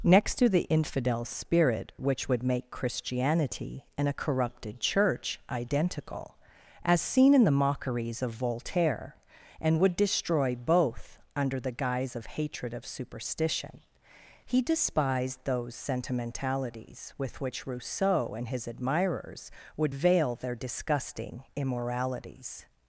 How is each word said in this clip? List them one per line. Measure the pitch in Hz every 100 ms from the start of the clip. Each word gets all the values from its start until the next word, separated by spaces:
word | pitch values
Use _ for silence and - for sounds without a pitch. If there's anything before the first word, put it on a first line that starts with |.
Next | 170 185 - -
to | 240
the | 185
infidel | - 156 156 139 123 117
spirit | 120 - - 170 151 104 -
which | - 135 135 -
would | 123
make | 127 123 -
Christianity | - 123 - - 123 131 170 139 - 113 127 _
and | - 143
a |
corrupted | - - 131 120 - 110 123
church | - 196 202 123 - - -
identical, | 123 120 143 175 - - - - _ - - - -
as | - 175
seen | - - 269
in | 285
the | 196
mockeries | 139 139 143 - 120 117 117
of | 123
Voltaire, | 113 123 117 - - 165 113 - - _ - - -
and | 160 160
would | 190
destroy | 175 202 - - 160 135
both | 123 120 175 139 - - - -
under | - 139 131
the | 127
guise | 120 131 127 131
of | 120
hatred | - - 151 - 120
of | 120
superstition, | - - 127 120 - - 160 - - - _ _ _ - - -
he | - 254
despised | 247 320 - - 139 131 131 -
those | - 127 120
sentimentalities | - - 127 - 123 120 - 135 135 127 113 - - - -
with | 135 -
which | 131 - -
Rousseau | 123 - - 196 170 117
and | 110 117
his | 127 120
admirers | 117 127 151 190 127 - - - - - -
would | 151
veil | 135 175 180 135 120
their | 127 123
disgusting | 123 - - 147 - - 113 - - -
immoralities. | 135 123 120 123 131 123 - - 127 - - _